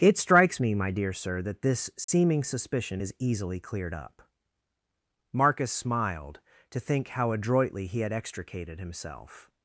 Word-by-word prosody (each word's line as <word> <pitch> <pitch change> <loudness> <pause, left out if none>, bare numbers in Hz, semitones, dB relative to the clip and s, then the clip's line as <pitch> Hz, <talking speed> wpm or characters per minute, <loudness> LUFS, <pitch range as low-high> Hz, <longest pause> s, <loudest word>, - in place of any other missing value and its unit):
It 200 +2 +8
strikes 180 -6 +7
me, 115 -4 +2
my 95 -1 -1
dear 100 0 -2
sir, 90 -1 -5
that 105 +2 -7
this 130 -3 0
seeming 170 -4 +3
suspicion 125 -7 -4
is 95 0 -6
easily 100 -8 -3
cleared 90 -1 -7
up." - - -14 1.1
Marcus 135 -1 +3
smiled 100 - -3 0.3
to 125 - -5
think 140 0 -1
how 120 -2 -1
adroitly 110 -2 0
he 105 +6 -5
had 110 -1 -2
extricated 90 -6 -8
himself. 85 -2 -12
110 Hz, 150 wpm, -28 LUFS, 95-130 Hz, 1.1 s, It